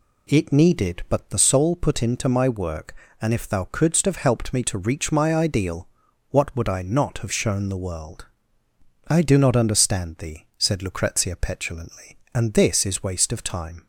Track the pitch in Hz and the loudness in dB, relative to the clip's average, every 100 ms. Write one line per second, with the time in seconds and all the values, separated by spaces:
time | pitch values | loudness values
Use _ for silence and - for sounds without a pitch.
0 | _ _ - 143 - 143 170 - 92 87 | _ _ 2 2 4 4 6 4 -2 -4
1 | - 113 _ 101 - 135 160 175 156 - | -4 -4 _ 0 2 4 2 0 -2 0
2 | 117 123 135 127 131 107 85 78 - - | -2 0 0 2 0 0 -4 -6 -10 -20
3 | - _ 110 117 - 101 90 - 165 - | -20 _ -2 -2 -2 -4 -4 0 2 2
4 | 196 170 139 113 - 127 117 101 101 143 | -2 0 0 0 -2 -4 -4 -4 -4 -2
5 | - 151 156 160 165 127 90 85 - _ | 0 0 2 2 0 0 -2 -6 -12 _
6 | _ _ _ 135 139 - 110 92 90 127 | _ _ _ 0 2 -2 -2 -4 -2 -2
7 | 123 - - - 110 98 98 95 92 82 | -2 -4 -6 -2 -2 -2 -2 -4 -6 -8
8 | 78 - - _ _ _ _ _ - _ | -12 -16 -20 _ _ _ _ _ -20 _
9 | - 160 156 139 135 120 113 104 - 101 | 0 0 6 6 6 4 2 2 2 0
10 | 85 78 80 78 _ _ - 98 92 - | -4 -10 -12 -12 _ _ -2 -2 -4 -4
11 | 104 - - 87 - 92 - 82 85 - | -2 -2 -4 -2 -4 -4 -8 -10 -12 -18
12 | - - _ 123 117 147 156 - 101 - | -20 -20 _ -2 2 4 4 2 -2 -4
13 | 101 92 - 120 - 92 82 82 | -6 -2 -2 -2 -6 -8 -10 -12